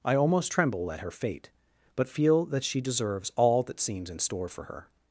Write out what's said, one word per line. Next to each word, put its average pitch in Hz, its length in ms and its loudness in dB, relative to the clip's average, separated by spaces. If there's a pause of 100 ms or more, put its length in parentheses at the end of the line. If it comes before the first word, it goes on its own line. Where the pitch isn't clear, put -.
I 127 120 2
almost 160 360 2
tremble 95 440 0
at 80 80 -10
her 87 100 -8
fate, - 400 -8 (440)
but 131 120 0
feel 156 400 4
that 139 180 -4
she 131 180 -2
deserves 104 520 -2
all 120 280 6
that - 180 -8
seems 92 300 -6
in 80 80 -10
store 90 300 -4
for - 160 -12
her. - 240 -14 (220)